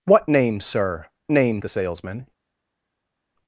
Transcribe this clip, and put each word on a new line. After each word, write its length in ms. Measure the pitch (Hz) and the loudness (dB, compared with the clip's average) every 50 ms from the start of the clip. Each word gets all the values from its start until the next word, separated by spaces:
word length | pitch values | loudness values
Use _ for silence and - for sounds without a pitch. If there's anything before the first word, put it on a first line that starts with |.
| _ | _
"What 220 | 185 196 - - | 6 4 4 6
name, 340 | - 147 139 127 117 107 101 | 4 2 2 4 2 -2 -4
sir?" 440 | - - - 113 98 95 87 82 85 _ _ _ _ - | -6 -4 -2 -2 -2 -2 -4 -8 -12 _ _ _ _ 0
name 340 | 151 143 131 120 110 101 | 2 2 2 2 0 -4
the 80 | 98 | -6
salesman. 600 | - - 107 95 90 85 - - 90 98 123 127 _ _ _ _ _ _ _ _ _ _ _ _ _ _ _ _ _ _ _ _ _ _ _ _ | -6 -6 -4 -4 -4 -6 -8 -10 -12 -12 -12 -16 _ _ _ _ _ _ _ _ _ _ _ _ _ _ _ _ _ _ _ _ _ _ _ _